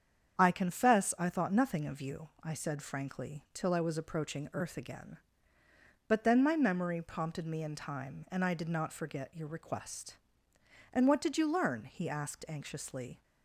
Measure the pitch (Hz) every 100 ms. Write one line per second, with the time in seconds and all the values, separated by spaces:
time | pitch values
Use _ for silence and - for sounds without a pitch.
0 | _ _ _ - 185 - 180 - 247 220
1 | - - 175 185 165 202 262 156 147 135
2 | 135 143 160 _ 160 147 165 147 - 135
3 | 139 - 123 147 _ - 185 175 165 156
4 | 156 160 147 139 147 - 170 - - -
5 | - 160 _ _ _ _ _ _ - _
6 | _ 214 226 240 277 330 240 180 175 170
7 | 165 - 160 165 165 160 156 151 - 139
8 | 135 160 156 185 185 165 165 165 160 -
9 | 151 143 135 160 151 165 - 101 - -
10 | - - _ _ _ _ _ - - 254
11 | 254 294 339 277 311 349 247 117 107 -
12 | 160 147 147 - - 151 - 147 - 135
13 | 123 170 _ _